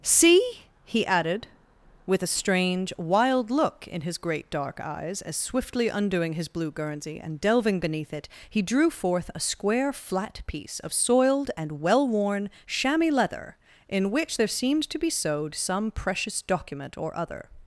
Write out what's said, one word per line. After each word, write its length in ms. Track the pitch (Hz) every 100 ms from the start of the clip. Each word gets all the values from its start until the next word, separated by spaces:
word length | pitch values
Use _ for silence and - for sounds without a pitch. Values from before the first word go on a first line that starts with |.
See!" 600 | - - 330 359 494 - - _
he 220 | - 226
added, 400 | - 185 160 202 - - _ _ - - -
with 160 | 185
a 140 | 180 -
strange 540 | - 185 185 180 185 -
wild 540 | 165 196 254 262 220
look 360 | 277 277 - -
in 140 | 180
his 160 | 151 170
great 320 | 170 156 -
dark 300 | 151 139 -
eyes, 400 | 160 151 151 202
as 160 | - -
swiftly 520 | - 254 - 247 226
undoing 440 | 202 208 180 165
his 140 | 160 156
blue 240 | 170 160
guernsey 480 | 151 151 147 151 160
and 200 | 160 156
delving 420 | 202 240 220 190
beneath 340 | 165 156 151
it 120 | 151 - - -
he 140 | 220
drew 280 | 180 254 330
forth 400 | - 180 180 -
a 60 | 165
square, 520 | - - 202 233 277
flat 480 | 262 - 185 - - -
piece 340 | 156 - -
of 140 | 165
soiled 560 | - - 247 262 277 269
and 280 | - 156 147
well 260 | 165 240 277
worn 400 | 214 202 202 202 - -
chamois 460 | - 262 320 330
leather 440 | 277 208 - - - _ - -
in 200 | 196 196
which 280 | 262 320 -
there 120 | 214
seemed 400 | - 254 302 294
to 120 | 311
be 100 | 277
sewed 460 | - 160 147 151 -
some 340 | - 185 220
precious 520 | - - 190 - -
document 540 | - 175 - 143 135 -
or 200 | 156 -
other. 320 | 165 69 - -